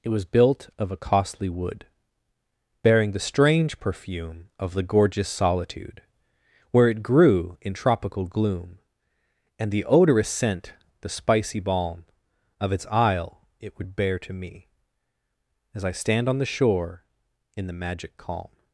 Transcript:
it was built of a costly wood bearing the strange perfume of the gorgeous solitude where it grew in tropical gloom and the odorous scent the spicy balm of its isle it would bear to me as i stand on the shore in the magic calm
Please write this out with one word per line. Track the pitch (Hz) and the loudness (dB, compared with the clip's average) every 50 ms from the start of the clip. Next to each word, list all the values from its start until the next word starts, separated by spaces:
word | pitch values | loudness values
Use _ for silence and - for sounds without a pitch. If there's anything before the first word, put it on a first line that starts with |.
| _ | _
it | 117 | -2
was | 110 104 92 | -4 -4 -4
built | - - 117 120 131 139 _ - - _ | 2 4 6 6 6 4 _ -8 -20 _
of | - 107 95 | -6 -6 -6
a | 98 | -6
costly | - - - 104 98 95 - - _ 98 95 | -10 -2 2 2 2 2 0 -8 _ -6 -6
wood | 87 90 90 90 - - - _ _ _ _ _ _ _ _ _ _ _ _ _ _ _ _ _ _ _ | -4 -4 -6 -6 -8 -10 -18 _ _ _ _ _ _ _ _ _ _ _ _ _ _ _ _ _ _ _
bearing | - 113 113 113 110 104 | 4 4 4 4 2 0
the | 98 95 | -4 -6
strange | - - - - 143 147 156 165 160 156 - _ | -8 -2 2 4 4 4 4 2 0 -2 -4 _
perfume | - - 95 - - - 90 85 82 82 80 82 87 _ _ | -6 -6 -6 -6 -10 -10 -8 -8 -8 -10 -12 -16 -20 _ _
of | - 95 90 90 | -8 -8 -4 -2
the | 98 | -4
gorgeous | 92 90 104 104 104 98 - 104 92 - | -4 2 4 4 4 4 2 -2 -4 -4
solitude | - - 98 87 90 90 82 - - - - - - - _ _ _ _ _ _ _ _ _ _ _ _ _ _ | -2 0 0 0 0 0 -4 -8 -12 -16 -16 -16 -18 -20 _ _ _ _ _ _ _ _ _ _ _ _ _ _
where | - 123 120 117 | 4 6 6 6
it | 110 110 107 | 4 0 -2
grew | - 123 151 180 147 101 90 85 87 87 _ | 2 6 6 8 8 6 4 0 -4 -12 _
in | _ 101 95 | _ -8 -8
tropical | - - 127 117 - - 98 - 101 95 | -2 0 0 0 0 -2 -8 -6 -6 -8
gloom | 90 - 107 107 104 95 87 87 90 92 98 _ _ _ _ _ _ _ _ _ _ _ _ _ _ _ _ | -4 -2 -2 -2 0 -2 -4 -8 -14 -20 _ _ _ _ _ _ _ _ _ _ _ _ _ _ _ _ _
and | 113 107 | -6 -2
the | 98 104 95 | -2 -4 0
odorous | - 139 165 185 160 131 110 104 - | 4 6 6 6 6 4 2 2 0
scent | - - 127 113 95 87 - - - _ _ _ _ _ | -4 -2 -2 -2 -2 -4 -8 -18 -20 _ _ _ _ _
the | - 101 | -10 -10
spicy | - - - - 113 110 104 - - 107 | -10 -4 0 2 2 2 0 -4 -8 -6
balm | 92 95 92 92 90 85 85 87 85 _ _ _ _ _ _ _ _ _ _ _ | -4 -2 -2 -2 -4 -6 -8 -12 -18 _ _ _ _ _ _ _ _ _ _ _
of | 104 98 | -4 -4
its | 98 92 - | -4 -4 -4
isle | - 107 113 117 107 95 87 82 - - _ _ _ _ _ | -2 0 2 2 2 0 -2 -4 -8 -12 _ _ _ _ _
it | - 104 _ | -16 -16 _
would | - 95 92 95 | -12 -12 -10 -4
bear | - 101 95 92 90 | -4 -2 -2 -2 -6
to | - - 98 | -8 -12 -12
me | 92 92 - - - _ _ _ _ _ _ _ _ _ _ _ _ _ _ _ _ _ _ _ _ _ _ _ | -12 -12 -14 -14 -18 _ _ _ _ _ _ _ _ _ _ _ _ _ _ _ _ _ _ _ _ _ _ _
as | 104 95 | -6 -6
i | 92 | -6
stand | 90 - - - 110 113 123 | -6 -4 -2 -2 0 0 0
on | 127 131 135 | -2 -2 -2
the | 135 | -4
shore | - - - 135 117 98 90 85 85 87 - _ _ _ _ _ _ _ _ _ _ _ | -6 -2 0 2 2 2 0 -2 -6 -10 -18 _ _ _ _ _ _ _ _ _ _ _
in | 104 95 | -10 -10
the | 92 87 | -8 -8
magic | 87 87 87 87 82 - - _ | -8 -8 -8 -8 -8 -12 -16 _
calm | - - - 87 90 90 - _ _ _ _ | -16 -12 -10 -10 -10 -12 -16 _ _ _ _